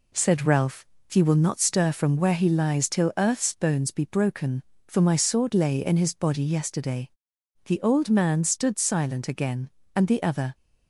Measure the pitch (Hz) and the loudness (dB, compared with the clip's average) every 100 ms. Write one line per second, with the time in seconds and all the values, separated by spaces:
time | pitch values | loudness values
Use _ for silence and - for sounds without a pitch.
0 | _ - - 160 147 143 135 - - - | _ -4 0 2 4 2 2 -6 -20 -20
1 | _ 190 156 156 165 - - 196 165 151 | _ 2 4 4 2 0 -2 0 0 0
2 | 147 143 185 170 180 165 156 147 139 - | -2 0 0 2 2 2 0 0 -2 0
3 | 170 - 202 247 - - 165 143 139 - | 0 0 -2 -2 -6 -2 -2 0 -2 -4
4 | 147 196 208 - 135 127 _ - _ 196 | -4 0 -2 -2 -6 -6 _ -20 _ 2
5 | 175 165 - 226 247 202 151 139 - 170 | 2 2 0 0 0 0 0 -2 0 0
6 | 175 - 165 147 143 160 - 151 135 127 | 0 -2 -2 -2 -2 -2 -4 -6 -6 -8
7 | 127 _ _ _ _ _ - 180 220 277 | -10 _ _ _ _ _ -4 -2 2 0
8 | 285 214 175 156 165 - 262 208 - 180 | 2 2 2 0 -2 -2 -2 -2 -2 -2
9 | 139 127 127 135 135 127 131 _ _ - | -2 -4 -6 -4 -4 -4 -8 _ _ 0
10 | 190 233 175 143 131 - _ _ | 2 2 0 -2 -6 -8 _ _